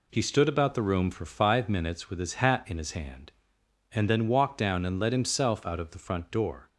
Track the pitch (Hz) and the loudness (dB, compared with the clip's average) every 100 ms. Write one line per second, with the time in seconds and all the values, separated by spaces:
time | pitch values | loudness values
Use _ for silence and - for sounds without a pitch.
0 | _ 117 - 139 151 147 139 - 101 95 | _ -2 2 4 4 4 0 0 2 2
1 | 92 - 90 - 104 120 107 98 82 85 | 2 -2 -14 2 4 4 0 -2 -2 -6
2 | - 87 90 - 131 127 - 82 78 - | -10 -8 -6 0 2 2 0 -8 -6 -8
3 | 76 65 71 _ _ _ _ _ _ 110 | -10 -14 -20 _ _ _ _ _ _ -2
4 | 104 113 113 131 139 - 104 90 90 92 | 2 2 2 2 0 0 0 0 -2 0
5 | 110 127 120 - 131 107 90 85 85 - | 0 0 -2 0 0 -2 -4 -6 -8 -12
6 | - 90 85 113 98 65 - | -6 -6 -4 -4 -4 -6 -18